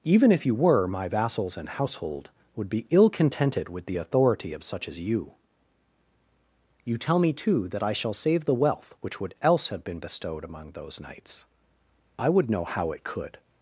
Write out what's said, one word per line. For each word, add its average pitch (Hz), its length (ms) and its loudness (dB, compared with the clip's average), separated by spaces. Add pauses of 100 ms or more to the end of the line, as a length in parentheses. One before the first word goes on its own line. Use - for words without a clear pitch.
Even 220 280 6
if 156 160 2
you 120 80 4
were, 120 340 4
my 95 200 -4
vassals 107 500 -2
and 78 120 -10
household 78 600 -6 (260)
would 104 140 -6
be 110 200 -4
ill 208 200 8
contented 139 580 0
with 87 180 -10
the 90 120 -4
authority 110 560 2
of 76 100 -10
such - 260 -8
as 87 120 -12
you! 90 320 -2 (1500)
You 117 140 -2
tell 165 200 0
me 170 140 2
too 135 360 0
that 101 140 -4
I 104 100 0
shall 107 220 -2
save 160 300 0
the 147 100 2
wealth 139 460 0
which - 200 -10
would 95 220 -6
else 160 260 2
have 92 160 -8
been 87 140 -8
bestowed 80 460 -8
among 78 280 -14
those 76 280 -14
knights. - 460 -16 (720)
I 120 100 0
would 160 220 2
know 92 140 0
how 85 280 -2
it - 120 -12
could - 340 -8 (240)